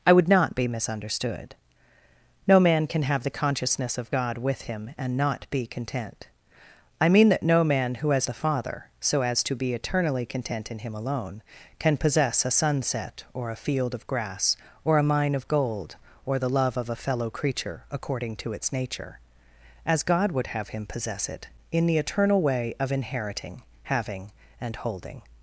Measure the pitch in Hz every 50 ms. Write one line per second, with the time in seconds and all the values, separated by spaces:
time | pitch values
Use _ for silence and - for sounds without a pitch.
0 | _ 180 180 180 170 170 196 185 160 - - - 123 120 120 113 - - 110 107
1 | 104 107 - - - 120 98 82 85 - - _ _ _ _ _ _ _ _ _
2 | _ _ _ _ _ _ _ _ _ - 190 190 185 175 165 156 156 143 - 160
3 | 147 127 147 131 123 139 - - - 143 139 - 131 123 - - 131 117 - -
4 | 117 - - 131 123 120 117 123 120 135 135 - - - 113 107 107 120 - -
5 | 131 127 123 131 143 143 127 - - _ - 135 117 - - 123 120 - - 127
6 | 110 98 - _ - - _ _ _ _ _ - - - - - _ _ _ _
7 | 156 170 185 208 220 220 180 - - 165 165 170 165 151 143 135 127 123 127 -
8 | 156 151 143 135 - - 127 - - 156 151 131 - - 92 - - _ _ _
9 | - - - 143 127 123 120 - - - 139 120 131 127 120 117 - - - 185
10 | 180 160 135 127 120 - - 127 120 - 123 110 107 - 113 107 107 117 107 107
11 | 110 131 143 127 101 87 95 107 - _ - - - - - _ - 160 151 -
12 | - 156 139 160 143 120 - - - 131 - - 160 151 147 139 123 - - 117
13 | 95 90 _ - - - - 131 120 117 113 - - - 143 131 127 123 120 110
14 | - - 135 120 110 101 95 98 - - - - - - - - _ 151 156 151
15 | 147 147 147 147 147 143 139 135 - _ 151 147 135 117 110 101 85 - - -
16 | - - - - - 131 135 131 127 127 131 135 131 127 - 127 120 120 117 -
17 | - 147 131 120 117 113 - - - 143 131 - - 101 82 - - - - 139
18 | - - 135 117 123 113 110 - - 123 107 90 - - - 131 131 - - -
19 | - - - - - _ _ - _ - - - - - - - - 160 165 156
20 | - - 175 175 196 208 156 131 120 - - 113 107 - - 110 107 - - 117
21 | - 113 101 101 - - - - - - - - - - - 165 170 170 165 156
22 | 151 - - - 202 202 202 196 165 143 131 123 120 117 - - 139 131 139 135
23 | 123 - 135 123 110 104 101 - - - - 131 - _ - - - - 139 123
24 | 107 - 98 95 92 104 _ _ - - - - 120 117 110 - - 120 101 92
25 | - - - 127 - - - -